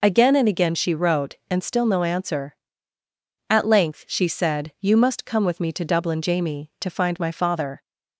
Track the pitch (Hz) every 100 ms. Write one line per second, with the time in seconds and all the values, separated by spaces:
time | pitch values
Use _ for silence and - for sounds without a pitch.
0 | 202 180 254 277 226 180 170 165 - 156
1 | 175 156 143 - _ 185 - 240 240 185
2 | 170 180 - 147 139 _ _ _ _ _
3 | _ _ _ _ _ 220 220 214 165 -
4 | - - 175 - 165 151 151 _ 190 220
5 | 254 - - 226 190 170 165 - 160 170
6 | 170 160 160 175 170 147 151 _ 180 -
7 | 180 170 165 - 175 165 143 135 _ _
8 | _